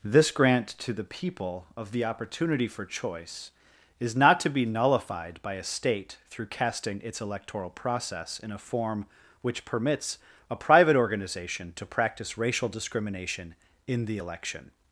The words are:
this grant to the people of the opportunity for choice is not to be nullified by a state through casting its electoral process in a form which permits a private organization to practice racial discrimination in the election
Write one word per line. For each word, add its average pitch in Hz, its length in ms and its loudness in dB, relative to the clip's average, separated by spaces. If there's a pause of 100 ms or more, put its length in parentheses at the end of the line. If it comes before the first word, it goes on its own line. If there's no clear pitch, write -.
this 131 280 6
grant 127 360 4 (120)
to - 140 -6
the 104 100 -4
people 92 640 -8 (100)
of 107 140 -10
the 117 140 -2
opportunity 127 640 -2
for 104 180 -8
choice - 640 -8 (480)
is 117 160 -4
not 147 240 8
to 165 100 0
be 139 160 2
nullified 110 760 0
by 101 100 -2
a 95 100 -6
state - 540 -4 (140)
through 110 160 -8
casting 110 560 -2
its 113 180 -8
electoral 101 480 -6
process 120 720 -6
in 107 100 -8
a 101 60 -8
form 110 480 -4 (380)
which 120 200 -2
permits 131 540 -2 (320)
a 117 60 -4
private 156 400 8
organization 95 800 -2
to 104 100 -8
practice - 520 -2
racial 117 320 -2
discrimination 95 840 -6 (340)
in 120 180 -2
the 107 120 -4
election 85 540 -10 (220)